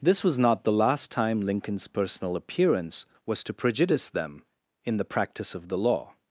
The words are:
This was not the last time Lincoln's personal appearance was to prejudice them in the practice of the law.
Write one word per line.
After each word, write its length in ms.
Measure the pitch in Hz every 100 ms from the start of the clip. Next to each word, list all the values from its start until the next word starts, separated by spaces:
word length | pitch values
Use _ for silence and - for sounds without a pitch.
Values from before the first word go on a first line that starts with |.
This 200 | 147 196
was 160 | 190 127
not 240 | 123 110
the 80 | 110
last 400 | 107 113 143 -
time 300 | - 110 110
Lincoln's 460 | 98 101 - 98 -
personal 480 | - 95 - 92
appearance 680 | 90 - - 180 104 85 - - _ -
was 160 | 107
to 100 | -
prejudice 560 | 104 123 113 175 151 -
them 340 | 90 78 73 _ _ _ _
in 140 | - 107
the 80 |
practice 480 | 95 - 101 - 104
of 140 | 92 87
the 100 | 92
law. 360 | 113 87 58 _ _